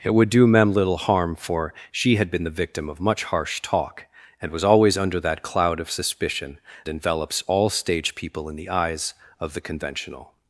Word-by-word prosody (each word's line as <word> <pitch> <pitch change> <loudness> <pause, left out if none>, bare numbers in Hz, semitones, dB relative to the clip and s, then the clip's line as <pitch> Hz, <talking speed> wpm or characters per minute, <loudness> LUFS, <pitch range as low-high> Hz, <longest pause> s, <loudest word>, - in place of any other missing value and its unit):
It - - 0
would 110 -1 +6
do 120 +2 +7
Mem 110 -3 +6
little 95 -3 +2
harm, 90 -3 +1
for 80 -1 -4 0.2
she 125 -2 +3
had 105 -5 0
been 90 -1 -2
the 85 - -4
victim 75 -1 -5
of 75 - -12
much - - 0
harsh - - -3
talk - - -3 0.4
and - - -7
was 80 +3 -5
always 105 -1 +6
under 95 -2 -1
that 80 -1 -3
cloud 85 -2 0
of 80 -1 -8
suspicion 70 +1 -3 0.3
envelops 80 0 -2
all 100 +4 +2
stage 80 -3 -1
people 80 0 -9
in 75 - -10
the 80 +5 -12
eyes 85 -4 -2 0.3
of - - -7
the - - -6
conventional. 80 0 -9
85 Hz, 195 wpm, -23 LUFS, 80-100 Hz, 0.4 s, do